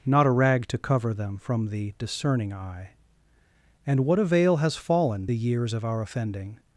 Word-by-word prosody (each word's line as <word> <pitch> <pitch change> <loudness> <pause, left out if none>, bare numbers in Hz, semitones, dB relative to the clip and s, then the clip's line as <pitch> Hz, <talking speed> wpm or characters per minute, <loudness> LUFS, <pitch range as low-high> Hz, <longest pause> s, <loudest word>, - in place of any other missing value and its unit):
Not 145 +2 +5
a 135 - +5
rag 130 -2 +3
to - - -3
cover 125 -5 0
them 100 -2 -7
from 115 -1 -3
the 105 -1 -6
discerning 120 -3 -2
eye. 95 -1 -12 0.9
And 140 -1 +2
what 170 +9 +3
a 215 - +3
veil 175 0 +4
has 155 0 +1
fallen 140 - 0
the 120 - 0
years 120 0 -1
of 115 0 -4
our 115 -1 -2
offending. 105 -2 -7
120 Hz, 185 wpm, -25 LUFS, 105-135 Hz, 0.9 s, Not